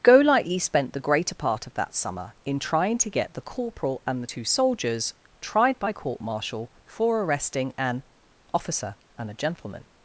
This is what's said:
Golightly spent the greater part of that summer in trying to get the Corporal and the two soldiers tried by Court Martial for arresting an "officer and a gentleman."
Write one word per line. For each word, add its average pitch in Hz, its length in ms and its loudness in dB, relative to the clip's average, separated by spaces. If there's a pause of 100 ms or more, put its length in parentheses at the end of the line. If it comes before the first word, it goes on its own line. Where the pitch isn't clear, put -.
Golightly 262 540 8
spent 139 360 0
the 139 60 -6
greater 147 360 0
part 113 320 -2
of - 80 -18
that - 200 -4
summer 92 380 -8 (100)
in 139 140 -2
trying 180 420 0
to - 120 2
get 120 240 -2
the 143 60 -8
Corporal 226 680 -4
and 127 160 -2
the 120 40 -8
two 120 200 -10
soldiers 127 720 0 (280)
tried 247 380 2
by 214 120 -2
Court 139 300 -6
Martial 110 500 -6 (140)
for 226 380 0
arresting 143 560 -2
an 131 240 -2 (520)
"officer 123 420 -4 (220)
and 110 120 -6
a 104 40 -10
gentleman." 170 520 -6 (180)